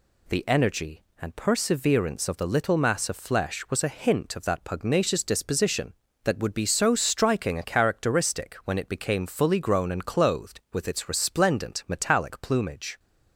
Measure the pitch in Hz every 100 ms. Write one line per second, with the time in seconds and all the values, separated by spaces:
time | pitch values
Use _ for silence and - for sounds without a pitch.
0 | _ _ - 92 - 139 117 - 80 78
1 | _ _ 85 - - 233 - 151 147 135
2 | 85 69 - 90 87 131 - 170 131 104
3 | - - - 120 76 - - 135 151 -
4 | - 120 - 107 - 87 - 87 107 160
5 | 190 180 - 107 - 139 208 - - -
6 | _ _ - 101 110 107 107 - 214 240
7 | - - 220 214 - 85 - 120 113 -
8 | 117 147 - - - - - 98 - 98
9 | - 101 90 - 156 190 123 98 90 90
10 | - - 151 76 53 - _ 92 90 -
11 | - - - - 190 123 - - - 90
12 | - 139 71 - - 131 95 71 - -
13 | _ _ _